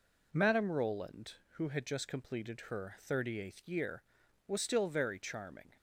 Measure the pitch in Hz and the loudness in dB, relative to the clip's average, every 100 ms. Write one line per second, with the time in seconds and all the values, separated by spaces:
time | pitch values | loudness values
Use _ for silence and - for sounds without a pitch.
0 | _ _ _ 151 208 226 208 156 113 104 | _ _ _ 4 6 6 4 2 2 2
1 | 92 - 110 - _ - 160 147 131 139 | -4 -10 -14 -16 _ -4 -2 -2 -2 -4
2 | - 139 - 123 110 117 - 107 95 - | -2 -6 -4 -4 -4 -8 -6 -6 -6 -12
3 | - 135 123 113 98 - - 175 113 80 | 0 0 2 -2 -4 -10 -4 -2 -2 -6
4 | _ _ _ _ - 202 - 233 190 151 | _ _ _ _ -4 -2 2 4 4 2
5 | 123 95 - 113 95 60 82 - | 2 0 -6 -6 -8 -12 -18 -20